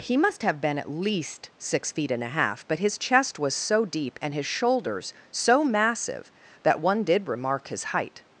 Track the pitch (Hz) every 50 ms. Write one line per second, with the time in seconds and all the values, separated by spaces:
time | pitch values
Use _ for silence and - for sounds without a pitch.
0 | - - 240 269 339 415 - - 233 196 160 147 143 151 147 143 - - 143 160
1 | 190 214 214 180 143 - - - - - _ _ - - - 143 - - - -
2 | 151 131 127 117 120 120 135 160 139 107 104 - - - 156 156 190 208 - -
3 | - - 254 254 269 - - - 147 139 - - - - 214 220 226 180 147 156
4 | 147 123 _ - - 147 143 151 143 - - - 240 240 254 254 165 117 104 92
5 | 85 - - - - _ - - - 233 240 285 311 277 220 208 214 226 233 -
6 | - - 65 - - - _ - - - - - - 156 - - 156 180 196 226
7 | 208 147 170 208 196 151 110 120 131 131 139 131 - - 123 95 - - - 175
8 | - - _ - _ _ _ _